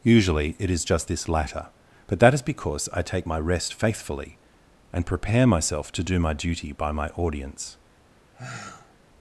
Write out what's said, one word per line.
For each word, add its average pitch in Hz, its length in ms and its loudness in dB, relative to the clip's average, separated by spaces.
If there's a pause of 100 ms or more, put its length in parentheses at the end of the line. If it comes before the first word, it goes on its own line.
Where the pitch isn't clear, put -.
Usually 90 560 4
it 92 120 -2
is 85 120 0
just - 240 0
this - 220 -4
latter, 78 400 -2 (380)
but 92 120 -2
that 120 140 10
is 143 80 -2
because 80 500 -6
I 87 100 -2
take 87 260 -4
my 80 120 -2
rest 82 340 -2
faithfully, 71 640 -4 (540)
and 90 120 0
prepare 113 420 2
myself 82 440 0
to 95 120 -6
do 90 160 2
my 80 140 2
duty 80 380 -4
by 76 200 -4
my 76 180 -4
audience. 73 680 -6 (1400)